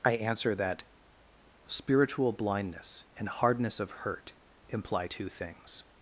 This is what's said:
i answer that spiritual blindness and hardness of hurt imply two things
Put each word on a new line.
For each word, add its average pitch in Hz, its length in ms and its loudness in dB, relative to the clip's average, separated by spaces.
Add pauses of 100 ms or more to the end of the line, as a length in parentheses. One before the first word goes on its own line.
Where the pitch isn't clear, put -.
i 120 100 6
answer 113 420 2
that 95 280 -2 (840)
spiritual 135 680 4
blindness 101 720 -2 (100)
and 104 140 -6
hardness 120 520 2
of 98 120 -4
hurt - 420 -8 (360)
imply 98 360 -2
two 95 240 -6
things - 560 -10 (180)